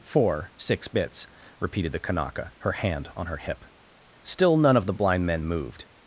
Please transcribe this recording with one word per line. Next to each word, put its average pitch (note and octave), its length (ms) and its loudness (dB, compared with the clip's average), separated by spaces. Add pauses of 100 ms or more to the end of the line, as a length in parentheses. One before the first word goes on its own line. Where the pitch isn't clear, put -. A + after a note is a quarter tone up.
"Four, F2+ 560 0
six - 300 -2
bits," - 400 -4 (320)
repeated F2+ 340 -2
the E2 60 -4
Kanaka, D2+ 600 -4
her - 140 -2
hand D2 440 -4
on F2+ 100 -6
her D#2+ 100 -6
hip. - 280 -8 (580)
Still F3 340 4
none C#3+ 200 6
of G2 80 4
the G2 80 -2
blind F#2 340 2
men E2 180 0
moved. D#2+ 420 -6 (200)